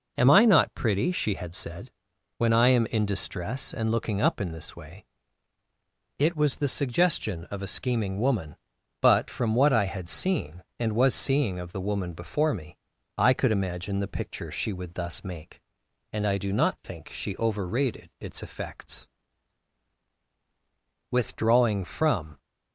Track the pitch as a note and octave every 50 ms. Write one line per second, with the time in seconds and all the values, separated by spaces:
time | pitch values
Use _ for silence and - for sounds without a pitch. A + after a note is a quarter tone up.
0 | _ _ _ - B2+ B2+ D3 F#3+ A#3+ A#3 F#3 C3+ - - _ - - A2+ G2 F#2+
1 | - F#3 F2 - - A2 F#2+ - F2+ E2+ F2 - - F2+ E2+ F2+ A2+ - _ _
2 | _ _ _ _ _ _ _ _ A#2+ A2+ A2+ A2+ A#2+ B2+ B2+ A#2+ A2+ - - A2
3 | G#2+ G2+ G2+ - - - - F#2 E2+ F#2+ B2 C3+ - - - - A2+ A2 A2 A2+
4 | - - G#2 G2 A#2 E3 - - G2+ F2 E2 D#2+ - - - E2+ D#2 D2+ F2 G2+
5 | _ _ _ _ _ _ _ _ _ _ _ _ _ _ _ _ _ _ _ _
6 | _ _ _ - C#3+ E3 E3+ D3+ D3+ C#3+ - - D3 C#3 - - C#3+ B2+ A#2 -
7 | F3 F3 - - - G#2+ F#2 F2 E2+ - G#2 F#2+ G2 F#2 - - - B2+ B2 A#2
8 | G#2 F#2+ F#2+ G2 A2+ C#3 C3+ F#2+ D#2+ D2+ D2 _ _ _ _ _ _ _ _ _
9 | - B2 G#2 G#2+ - - - - B2 A2 A2 A#2+ C#3 D3 C3+ A2+ G2+ F2+ - G2
10 | F2 - - - - F#3 F#3+ B2 D#2 D2 E2 F2 - _ _ _ B2 A2 G#2 A2+
11 | C3 C3+ - - - - C3+ D3 C#3 G2+ F2+ F2+ F2+ F2 - G2 F#2 G2+ G#2 G2+
12 | F#2 F2 E2+ E2+ E2+ - - D3 D3+ D#3 B2 F2 D#2 E2 - _ _ _ _ _
13 | _ _ _ - G2+ A#2+ C3 - - A#2 G#2+ G2 G2 F2+ F2 F2+ - - G2 G2
14 | G2+ - - - G#2+ - - - F2 D#2 - - - A2+ F#2+ F2+ F#2 F2 - -
15 | F2 F2 - - - F#2+ F2+ D#2+ D2+ _ - _ _ _ _ _ _ _ _ _
16 | _ _ - G#2+ G#2 G#2 G2+ G2 F#2 G2 G2 A2+ D3 F#3 - _ - - F2+ E2
17 | D2+ - - - - G#2+ F#2+ - A2+ A2+ G#2 G2+ F#2+ F2 G2+ B2+ C#3+ B2 - -
18 | - - _ _ - F#2+ - - G#2+ - - - F#2+ - - - - - - -
19 | - _ _ _ _ _ _ _ _ _ _ _ _ _ _ _ _ _ _ _
20 | _ _ _ _ _ _ _ _ _ _ _ _ _ _ _ _ _ _ _ _
21 | _ _ - B2 A#2 - - - A2 A2 A#2 B2 B2 A2+ G#2 G2+ F2+ - - -
22 | D#3+ D#3 A#2+ F2 D#2+ D#2 D2+ _ _ _ _ _ _ _